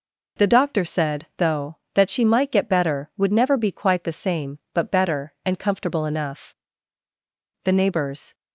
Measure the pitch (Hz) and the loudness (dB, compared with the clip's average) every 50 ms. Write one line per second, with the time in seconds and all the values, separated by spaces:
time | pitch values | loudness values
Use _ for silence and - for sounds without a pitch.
0 | _ _ _ _ _ _ _ - 208 185 233 247 277 285 - 202 175 - - - | _ _ _ _ _ _ _ 0 2 4 4 4 4 2 0 -2 -2 -2 -2 -2
1 | 160 151 151 147 - _ _ - 175 165 156 147 143 147 160 _ _ _ _ 196 | 0 0 -2 -6 -10 _ _ -2 0 0 0 -2 -4 -8 -10 _ _ _ _ 2
2 | 196 - - - 233 214 226 247 277 277 - 208 - _ 190 180 175 165 147 139 | 2 2 2 0 2 2 4 2 0 0 0 -2 0 _ 0 0 2 0 -2 -4
3 | 143 _ _ - 196 190 202 220 254 254 285 247 220 202 - - - 196 185 180 | -6 _ _ -2 0 0 2 2 2 2 2 0 0 -2 -4 -2 0 0 0 0
4 | _ 170 156 - - 196 175 160 143 139 143 - _ _ _ 175 156 - - 185 | _ -8 -8 -4 -4 -4 -4 -2 -4 -6 -10 -12 _ _ _ -4 -2 0 0 0
5 | 190 180 156 143 139 156 _ _ _ 190 185 - - 208 190 - - 175 156 160 | 0 0 -2 -4 -6 -10 _ _ _ -4 -4 -2 -2 -4 -4 -2 -4 -4 -2 -2
6 | 156 151 151 156 151 139 143 - - - _ _ _ _ _ _ _ _ _ _ | -2 -2 -4 -4 -6 -6 -8 -12 -18 -20 _ _ _ _ _ _ _ _ _ _
7 | _ _ _ _ _ _ _ _ _ _ _ _ _ 190 185 190 190 196 175 165 | _ _ _ _ _ _ _ _ _ _ _ _ _ 0 0 2 0 0 0 -2
8 | 143 139 139 - - - _ _ _ _ | -4 -4 -6 -10 -14 -16 _ _ _ _